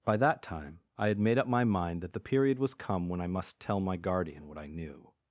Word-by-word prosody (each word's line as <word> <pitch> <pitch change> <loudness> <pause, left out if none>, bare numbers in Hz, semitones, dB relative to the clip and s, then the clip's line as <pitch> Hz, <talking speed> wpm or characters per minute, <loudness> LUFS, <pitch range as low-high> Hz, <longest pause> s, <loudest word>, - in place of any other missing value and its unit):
By 110 -1 +3
that - - +4
time 80 0 -10 0.2
I 105 - +2
had 105 -1 +1
made 115 +3 +4
up 135 - +3
my 125 0 +3
mind 90 -6 +1
that 90 0 -9
the - - -5
period 135 0 +3
was 135 0 0
come 95 -8 -3
when 90 0 -3
I 90 - -4
must 95 +1 -5
tell 100 -2 -1
my 95 -1 -1
guardian 85 -5 -3
what 75 +1 -15
I 75 - -11
knew. 75 0 -12
95 Hz, 260 wpm, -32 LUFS, 85-110 Hz, 0.2 s, that